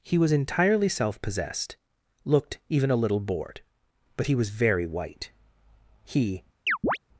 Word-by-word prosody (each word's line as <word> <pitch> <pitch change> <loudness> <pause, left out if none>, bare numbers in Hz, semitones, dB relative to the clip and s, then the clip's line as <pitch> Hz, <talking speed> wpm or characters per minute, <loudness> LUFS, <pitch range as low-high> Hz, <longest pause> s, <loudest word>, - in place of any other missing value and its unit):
He 175 - +1
was 165 -2 +4
entirely 180 +8 +4
self 105 - -2
possessed, 100 -4 -4 0.5
looked 145 0 +2
even 140 -4 +2
a 130 - +4
little 110 -3 +1
bored, 100 - -6 0.6
but - - -1
he 140 - +3
was 120 -4 0
very 105 -5 +2
white. 85 0 -8 0.7
He 100 - -1
120 Hz, 135 wpm, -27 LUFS, 100-150 Hz, 0.7 s, was